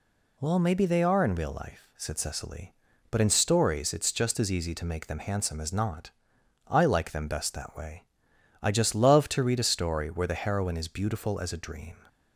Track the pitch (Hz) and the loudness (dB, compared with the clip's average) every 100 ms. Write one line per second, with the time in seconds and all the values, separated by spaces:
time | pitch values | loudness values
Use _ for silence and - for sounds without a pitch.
0 | _ _ _ _ 139 180 175 185 190 170 | _ _ _ _ 0 2 4 4 4 4
1 | 175 196 139 85 73 73 69 - - - | 4 4 2 2 -2 -4 -10 -14 -20 -12
2 | - 80 78 - - 76 87 _ _ _ | -8 -6 -6 -6 -10 -12 -14 _ _ _
3 | _ 110 107 - - 170 123 73 - - | _ 2 4 4 4 4 4 0 -4 -2
4 | - - 117 - 101 92 85 82 85 80 | -4 -2 -2 0 0 0 -2 -4 -4 -6
5 | - 80 - 101 - 78 78 98 110 80 | -6 -8 -4 -4 -4 -6 -4 -2 -4 -6
6 | - _ _ _ _ _ _ 143 170 87 | -16 _ _ _ _ _ _ 2 4 2
7 | 82 78 76 76 - - - - 78 78 | 0 -6 -4 -4 -4 -8 -12 -12 -12 -14
8 | _ _ _ _ _ _ 104 110 110 107 | _ _ _ _ _ _ 0 2 0 4
9 | 127 147 - - 123 123 117 - 85 80 | 8 8 6 0 0 0 0 0 0 0
10 | 76 85 87 85 107 101 92 85 82 - | -2 -2 -2 -2 -2 0 0 -2 -6 -4
11 | 101 110 110 98 90 82 - 80 82 - | -4 -2 -4 -4 -4 -8 -10 -12 -14 -18
12 | - _ _ | -20 _ _